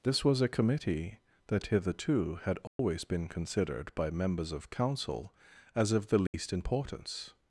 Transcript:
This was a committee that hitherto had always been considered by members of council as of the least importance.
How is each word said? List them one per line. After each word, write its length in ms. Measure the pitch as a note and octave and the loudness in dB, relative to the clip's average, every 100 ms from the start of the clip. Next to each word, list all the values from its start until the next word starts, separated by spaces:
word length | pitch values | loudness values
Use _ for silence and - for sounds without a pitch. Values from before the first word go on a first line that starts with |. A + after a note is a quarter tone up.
This 220 | B2 C3+ | 0 2
was 160 | C#3+ C3 | 4 4
a 60 | B2 | 4
committee 720 | - A2+ D3 - D#2 E2+ - _ _ - | 4 2 2 0 -2 -4 -10 _ _ -2
that 200 | G#2 - | -2 2
hitherto 720 | G#2 F2+ E2+ - C#3 D#2+ D#2+ | 2 2 -2 0 2 2 -2
had 140 | - F2+ | -4 -4
always 440 | - - A#2 E2 | -4 -2 0 -2
been 240 | - F2 E2 | -2 -2 -2
considered 680 | - E2 - F2 B1+ - | -4 -2 0 0 -2 -6
by 160 | - D#2+ | -2 -2
members 420 | E2 F#2+ F2 E2 | 0 0 0 -2
of 200 | D2+ - | -6 -8
council 600 | - B2+ C#3 - B1 - _ - - - | -2 -2 -2 -4 -6 -8 _ -20 -20 -6
as 160 | A#2 G#2+ | 0 2
of 160 | A2 G2+ | 2 4
the 120 | G#2+ | 2
least 320 | F#2 E2 - | 2 -2 -4
importance. 840 | F#2 - C3 C#3 - - - - _ _ | -4 -2 -2 -4 -10 -10 -12 -12 _ _